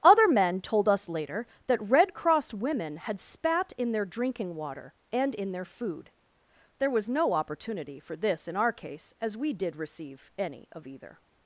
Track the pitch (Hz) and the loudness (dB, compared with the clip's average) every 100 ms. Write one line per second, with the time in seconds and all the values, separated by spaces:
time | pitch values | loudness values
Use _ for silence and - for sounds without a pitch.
0 | 339 427 427 240 180 185 - 220 202 202 | 10 8 8 6 4 0 0 2 4 2
1 | - 165 143 175 240 _ - 240 202 269 | 0 -6 -4 -8 -10 _ 0 0 4 4
2 | 381 - 339 320 - 202 247 285 160 151 | 4 2 2 2 0 -4 -2 -2 -4 -6
3 | - 208 - - 320 330 370 - 240 220 | -6 -6 -6 -4 0 0 -2 -4 -2 -2
4 | 196 220 254 247 185 165 151 135 131 _ | -4 -4 -4 -4 -8 -6 -8 -10 -14 _
5 | _ 240 277 214 196 185 180 - 233 151 | _ -2 0 -2 -6 -6 -10 -6 -6 -6
6 | - _ _ _ _ _ _ _ 277 240 | -12 _ _ _ _ _ _ _ 2 2
7 | 208 269 320 165 156 151 - 202 143 139 | 0 0 2 2 0 -6 -6 -6 -8 -12
8 | - 160 208 165 - 180 233 - 143 147 | -12 -2 0 0 -2 0 0 0 -12 -10
9 | - - 220 214 302 190 185 147 151 - | -12 -6 -8 -4 -4 -2 -4 -4 -8 -8
10 | 147 135 - - 185 127 - 160 135 135 | -12 -14 -16 -6 -6 -6 -16 -16 -14 -16
11 | - - _ _ | -18 -20 _ _